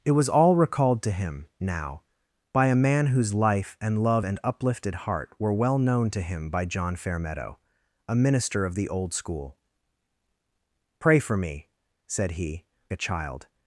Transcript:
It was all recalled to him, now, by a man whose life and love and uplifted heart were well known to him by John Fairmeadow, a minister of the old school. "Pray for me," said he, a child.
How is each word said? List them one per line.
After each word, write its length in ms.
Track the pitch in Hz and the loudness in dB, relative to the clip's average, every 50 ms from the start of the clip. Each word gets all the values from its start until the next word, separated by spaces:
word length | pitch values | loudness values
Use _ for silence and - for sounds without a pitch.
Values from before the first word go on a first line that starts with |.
| _ | _
It 80 | 147 | 4
was 180 | 143 147 143 127 | 4 4 2 4
all 260 | - 147 160 180 180 | 4 6 6 6 6
recalled 460 | 170 165 - - - 139 127 127 113 - | 6 4 2 2 2 2 2 2 2 0
to 80 | 110 | -2
him, 360 | 92 90 98 82 71 71 73 _ _ _ | -2 -2 -2 -4 -4 -8 -12 _ _ _
now, 440 | 92 95 87 82 76 69 69 78 _ _ _ _ _ _ _ _ _ _ - | -4 -4 -2 -4 -6 -8 -10 -12 _ _ _ _ _ _ _ _ _ _ 0
by 140 | 131 131 | 2 4
a 80 | 131 127 | 4 4
man 320 | 127 131 135 143 147 147 | 4 4 4 2 2 2
whose 260 | 143 127 127 113 104 101 | 2 2 2 2 2 2
life 440 | 104 110 107 101 101 95 - - _ | 2 2 4 2 2 -2 -6 -10 _
and 220 | - 110 107 107 110 | -4 -2 0 2 2
love 220 | 113 113 113 | 2 2 2
and 160 | 98 95 98 - | 0 -2 -4 -4
uplifted 520 | - 123 - _ 127 127 120 - - 101 90 | -4 -6 -4 _ -2 -2 -2 -2 -6 -6 -6
heart 360 | 90 - 113 95 78 64 _ - _ | -6 -6 -4 -4 -4 -6 _ -8 _
were 140 | 107 107 | -2 0
well 260 | 104 104 120 127 135 139 | 0 2 0 0 2 2
known 320 | 127 127 123 120 117 110 | 2 2 2 2 0 0
to 100 | - 107 | -2 -4
him 300 | 85 82 92 80 78 78 | -4 -4 -6 -6 -6 -4
by 140 | 78 90 90 | -4 -2 -4
John 320 | 87 - 92 87 90 90 | -2 -4 -4 -4 -4 -4
Fairmeadow, 600 | 85 - 95 87 85 82 80 78 71 58 50 - _ _ _ _ _ _ _ _ _ _ | -6 -6 -6 -4 -4 -4 -6 -6 -8 -10 -12 -14 _ _ _ _ _ _ _ _ _ _
a 80 | - 113 | -2 0
minister 500 | 120 127 139 139 127 - - - 101 95 | 2 2 4 2 0 -2 -2 -2 -2 -2
of 100 | 92 87 | -2 -2
the 140 | 101 101 - | -4 -4 -4
old 240 | 85 92 92 87 | -4 -4 -4 -4
school. 440 | - - - - 85 73 69 67 - _ _ _ _ _ _ _ _ _ _ _ _ _ _ _ _ _ _ _ _ _ _ _ _ _ _ _ _ _ | -6 -10 -8 -8 -8 -8 -8 -12 -16 _ _ _ _ _ _ _ _ _ _ _ _ _ _ _ _ _ _ _ _ _ _ _ _ _ _ _ _ _
"Pray 200 | - 165 160 147 | 4 4 4 6
for 180 | - - 110 | 4 0 -2
me," 320 | 98 92 80 71 73 - _ _ _ _ _ _ _ _ | -2 -2 -4 -6 -10 -14 _ _ _ _ _ _ _ _
said 260 | _ - - 101 87 | _ -4 -4 -2 -4
he, 320 | 80 80 90 78 78 82 _ _ _ _ _ _ | -4 -6 -6 -6 -6 -10 _ _ _ _ _ _
a 40 | 95 | -10
child. 520 | - - - 92 82 78 71 65 69 - _ _ _ _ | -8 -6 -6 -6 -6 -6 -8 -10 -12 -16 _ _ _ _